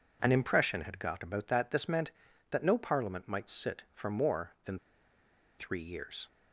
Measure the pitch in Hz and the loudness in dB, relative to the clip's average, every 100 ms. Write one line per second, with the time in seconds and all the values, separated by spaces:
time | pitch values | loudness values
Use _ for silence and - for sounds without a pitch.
0 | _ _ 123 131 123 - - 92 80 - | _ _ 4 4 6 4 4 -2 -6 -4
1 | 85 85 85 104 - 123 123 147 - 165 | -4 -4 -4 -4 0 0 2 -2 0 0
2 | 160 _ - _ _ 135 160 240 - 143 | -2 _ -20 _ _ 0 2 2 2 0
3 | 107 92 - 101 - - 117 - - - | 0 -4 -4 -6 -2 -2 -2 -6 -16 -8
4 | 104 104 147 82 85 _ - 95 _ _ | -4 0 0 0 -4 _ -8 -8 _ _
5 | _ _ _ _ _ _ - 92 82 85 | _ _ _ _ _ _ -6 -6 -4 -8
6 | - - - _ _ | -8 -10 -12 _ _